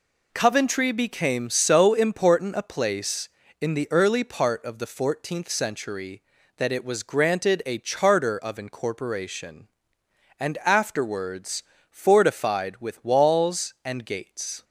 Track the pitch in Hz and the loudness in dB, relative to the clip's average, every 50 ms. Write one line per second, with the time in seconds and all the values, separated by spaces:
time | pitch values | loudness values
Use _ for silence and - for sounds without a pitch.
0 | _ _ _ _ _ _ _ - - 240 226 277 269 247 - - 262 254 240 220 | _ _ _ _ _ _ _ 2 2 4 6 4 2 2 0 0 0 0 0 -2
1 | 240 226 - - 175 139 127 123 120 117 - - - - 156 160 185 208 226 226 | -4 -4 -4 -2 -2 0 0 -2 -4 -2 -2 -2 2 4 6 6 6 6 4 2
2 | 220 220 208 - 185 175 170 170 180 202 - 208 - - - 143 123 107 101 101 | 0 0 0 2 4 4 4 4 0 -4 -6 -6 -8 -8 -6 -2 -2 -2 -2 -4
3 | 101 - - - - - _ _ _ _ _ _ 147 156 160 147 147 - 151 170 | -4 -6 -8 -8 -10 -12 _ _ _ _ _ _ -4 -4 -2 -2 -2 0 2 4
4 | 190 202 226 247 240 _ - - 143 120 117 - - 120 113 117 120 - - - | 4 4 2 0 -2 _ -2 0 0 0 0 -2 -8 -12 -10 -10 -10 -12 -6 -4
5 | 131 135 - - - - 175 170 175 - - - 127 110 107 - - - 104 98 | -2 -2 -2 -4 -8 -8 -8 -8 -6 -6 -4 -4 -4 -4 -4 -8 -10 -8 -8 -8
6 | 95 95 95 104 _ _ _ _ _ _ _ _ 127 123 127 123 - 127 123 110 | -8 -10 -12 -16 _ _ _ _ _ _ _ _ -2 -2 -2 -4 -4 -6 -6 -6
7 | 104 - - 139 151 165 180 180 - 202 190 175 - 131 120 113 _ - - - | -8 -2 0 2 2 2 2 2 2 0 0 0 -2 -6 -6 -6 _ -10 -4 2
8 | - 196 202 185 139 117 107 98 - 113 104 - 104 101 - - - 117 113 - | 4 4 4 4 2 -2 -4 -4 -6 -8 -8 -8 -12 -14 -10 -6 -6 -6 -4 -4
9 | 131 120 110 98 95 92 - - - 85 80 76 104 _ _ _ _ _ _ _ | -6 -6 -4 -6 -6 -8 -10 -12 -14 -14 -16 -18 -20 _ _ _ _ _ _ _
10 | _ _ _ _ _ _ _ _ 131 147 156 - - 175 196 214 208 - _ 147 | _ _ _ _ _ _ _ _ -4 -4 -4 -2 0 2 2 2 2 0 _ -4
11 | 127 110 104 98 95 92 92 95 95 - - - _ _ _ _ _ _ _ - | -2 -2 -4 -6 -6 -6 -8 -10 -10 -10 -10 -10 _ _ _ _ _ _ _ -2
12 | - 190 196 214 196 156 - - - 113 104 98 95 95 95 _ 120 110 - _ | 4 6 6 8 6 4 2 0 -2 -2 -2 -2 -4 -6 -8 _ -10 -10 -10 _
13 | _ 113 123 135 147 151 160 165 170 175 175 175 - - _ _ _ 131 127 127 | _ 2 4 6 6 6 4 2 0 0 -2 -4 -8 -8 _ _ _ -8 -8 -8
14 | 113 - 104 95 - _ _ - - - - - _ _ | -6 -6 -8 -8 -8 _ _ -12 -12 -12 -12 -16 _ _